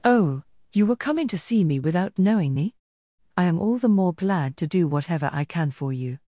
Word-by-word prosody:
Oh, 205 - +4 0.3
you 210 -1 +4
were 240 - +3
coming 300 +4 -1
to 205 -5 0
see 205 +6 +3
me 145 -5 +1
without 180 +8 -1
knowing 190 -8 +3
me? 170 - -2 0.6
I 180 - +3
am 170 -1 +2
all 225 +5 +1
the 245 -2 +2
more 190 -4 +3
glad 175 -7 -1
to 165 - -2
do 175 0 +2
whatever 145 0 -2
I 145 0 -1
can 155 -1 -3
for 135 0 -6
you." 130 +1 -6
175 Hz, 215 wpm, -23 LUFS, 145-210 Hz, 0.6 s, Oh